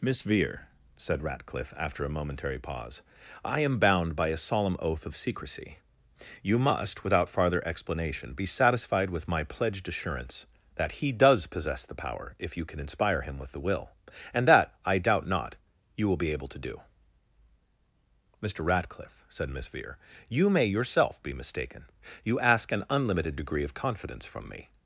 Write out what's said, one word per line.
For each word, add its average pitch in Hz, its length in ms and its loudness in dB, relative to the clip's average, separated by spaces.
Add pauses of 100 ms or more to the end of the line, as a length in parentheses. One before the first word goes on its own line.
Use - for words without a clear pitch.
"Miss 127 220 0
Vere." 95 440 0 (300)
said 76 260 -2
Ratcliffe, 65 540 -8
after 73 260 -6
a 71 60 -2
momentary 73 480 -4
pause, 62 440 -10 (440)
"I 131 140 -2
am 139 180 2
bound 92 380 4
by 80 140 2
a 80 80 0
solemn 101 420 0
oath 80 260 -2
of 78 100 -8
secrecy - 600 -4 (680)
You 107 160 4
must, - 440 2
without 95 260 4
farther 90 380 2
explanation, 82 680 -4
be 98 140 -2
satisfied 120 640 2
with 85 160 -4
my 82 160 0
pledged 98 440 -4
assurance, 69 580 -6 (300)
that - 280 -4
he 143 80 0
does 123 360 8
possess 76 360 -4
the - 160 -10
power, - 380 -8
if - 180 -8
you 82 80 -4
can 78 160 -10
inspire 82 420 0
him 67 180 -8
with 67 140 -12
the 71 60 -8
will; 90 320 -4 (420)
and 123 140 2
that, 135 360 8
I 95 140 2
doubt 98 300 2
not, 85 280 -2 (400)
you 107 120 0
will 92 100 2
be 78 140 -2
able 67 160 -4
to 67 120 -12
do." 64 220 -8 (1600)
"Mister 104 220 -4
Ratcliffe," - 680 -2
said 73 200 -6
Miss 67 180 -6
Vere, - 300 -10 (320)
"you 175 220 4
may 160 140 6
yourself 110 580 2
be 71 100 -8
mistaken; - 520 -8 (380)
you 113 160 0
ask 120 320 4
an 101 200 -2
unlimited 95 440 0
degree 73 280 -2
of 69 120 -6
confidence 95 500 -6
from - 240 -12
me." - 220 -16 (140)